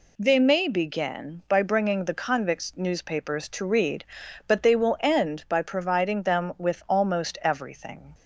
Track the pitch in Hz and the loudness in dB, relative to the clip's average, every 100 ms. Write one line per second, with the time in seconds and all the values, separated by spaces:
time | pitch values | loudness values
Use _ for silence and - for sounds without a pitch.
0 | _ - 214 262 262 311 370 196 156 160 | _ -2 4 6 6 4 2 -2 -2 -4
1 | 139 - 135 170 _ 196 196 214 214 196 | -4 -6 -12 -14 _ 2 4 0 2 0
2 | 175 170 - 247 190 165 - - 180 175 | -2 -4 -2 0 0 -2 -6 -4 -4 -4
3 | - 160 - 151 - - 190 226 160 151 | -4 -6 -4 -6 -8 -8 -2 0 0 -4
4 | - - - - - 214 226 233 226 - | -12 -18 -18 -18 0 4 4 4 2 2
5 | 277 320 170 151 - 170 165 190 180 180 | 2 2 0 -4 -2 -2 -2 -4 0 0
6 | 185 208 190 175 175 - 175 170 - 190 | 0 0 0 0 -2 -2 -4 -4 -2 0
7 | 202 175 160 - 165 139 135 139 - - | 2 0 -4 -2 -2 -2 -6 -14 -16 -16
8 | 139 151 | -20 -20